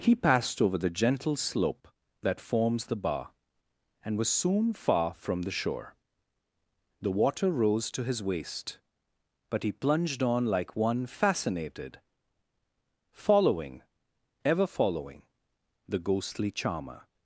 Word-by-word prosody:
He 240 0 +7
passed 130 - +3
over 95 -2 +2
the 90 - +1
gentle 125 - +1
slope 140 - -1 0.3
that - - 0
forms 115 +1 0
the 115 - -2
bar 105 - -4 0.7
and 105 -1 -3
was 115 +1 +2
soon 205 - +3
far 85 - +1
from 90 +1 -4
the 95 - -4
shore. - - -4 1.1
The 100 - -1
water 140 - +2
rose 110 -6 +2
to 125 - -3
his 120 -3 -2
waist, 95 -5 -5 0.7
but - - -1
he 105 - 0
plunged 145 +2 0
on 120 -1 +2
like 95 -4 -1
one 115 +3 +1
fascinated, 95 - -1 1.1
following, 85 - +3 0.6
ever 190 +5 +4
following, 75 - -2 0.7
the 100 - -2
ghostly 95 +3 -1
charmer. - - -5
115 Hz, 125 wpm, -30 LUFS, 95-140 Hz, 1.1 s, He